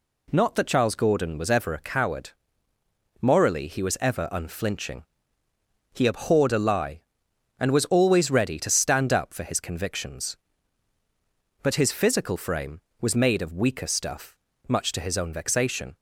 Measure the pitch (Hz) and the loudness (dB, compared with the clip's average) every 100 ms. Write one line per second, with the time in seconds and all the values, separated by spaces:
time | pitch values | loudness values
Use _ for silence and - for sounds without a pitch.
0 | _ _ - 147 226 - - 143 117 - | _ _ -2 2 2 0 0 2 2 2
1 | 110 101 82 78 82 117 - 76 - 135 | 2 2 0 -4 0 0 0 -8 -6 -2
2 | 120 69 - _ _ _ _ _ _ _ | -2 -4 -10 _ _ _ _ _ _ _
3 | _ _ 120 170 143 80 73 - 95 - | _ _ 4 6 4 2 -6 -4 -4 0
4 | 131 - 85 92 80 - 110 101 - 64 | -2 -2 -4 -4 -6 -4 -4 -4 -8 -12
5 | - _ _ _ _ _ _ _ _ - | -16 _ _ _ _ _ _ _ _ 0
6 | 120 - - 160 135 113 107 98 71 76 | 0 0 2 4 6 2 2 0 -2 -10
7 | _ _ _ _ _ _ 131 143 - 180 | _ _ _ _ _ _ 2 2 4 4
8 | 185 180 143 131 95 78 - - - 135 | 6 4 4 2 2 -4 -2 0 2 2
9 | 131 110 - - 85 82 - 85 95 - | 2 0 0 -12 -6 -6 -6 -6 -6 -6
10 | - 67 - - _ _ _ _ _ _ | -10 -10 -10 -10 _ _ _ _ _ _
11 | _ _ _ _ _ _ 139 143 135 - | _ _ _ _ _ _ -4 2 0 2
12 | 214 240 - 92 - 80 69 76 _ _ | 0 0 -2 -6 -4 -4 -6 -12 _ _
13 | 120 117 127 101 85 85 123 131 82 - | -2 2 2 2 -4 0 -2 0 -6 -4
14 | 73 69 - _ _ _ - 117 - - | -6 -10 -16 _ _ _ -2 -2 -2 -6
15 | 90 92 85 80 - 120 127 - 65 - | -4 -4 -4 -6 -2 0 0 -4 -10 -14